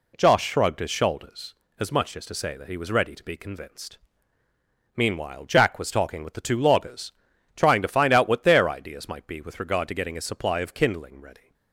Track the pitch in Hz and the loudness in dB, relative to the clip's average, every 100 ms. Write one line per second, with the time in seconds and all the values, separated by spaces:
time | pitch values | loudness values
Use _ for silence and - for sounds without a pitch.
0 | _ - 170 107 - - 98 76 85 - | _ 2 4 4 2 2 0 0 -8 0
1 | 113 73 - - - _ _ _ 107 143 | 0 -2 -12 -20 -20 _ _ _ -4 -2
2 | - - - - 85 67 71 90 85 110 | -4 -10 -12 -8 -8 -10 -10 -10 -2 -2
3 | 90 - - 85 101 95 73 - - - | -2 -6 -12 -12 -10 -12 -14 -16 -18 -18
4 | _ _ _ _ _ _ _ _ _ - | _ _ _ _ _ _ _ _ _ -2
5 | 117 87 76 65 69 127 113 - 90 110 | -2 -2 -8 -12 0 4 4 0 -4 -2
6 | 87 80 80 - - 120 147 113 - - | -2 -4 -12 -12 -4 0 4 2 0 -14
7 | - _ _ _ _ - 156 117 92 135 | -16 _ _ _ _ 2 4 4 2 2
8 | 143 127 113 117 170 156 87 65 - 71 | 6 6 4 2 6 6 4 -2 -12 -14
9 | - 76 - 78 76 - 82 95 82 92 | -12 -12 -10 -12 -12 -10 -2 -2 -2 -4
10 | 85 82 - - 98 85 90 - 143 90 | -6 -6 -8 -4 -2 -2 -4 0 0 0
11 | 65 69 69 65 _ _ _ | -12 -20 -20 -20 _ _ _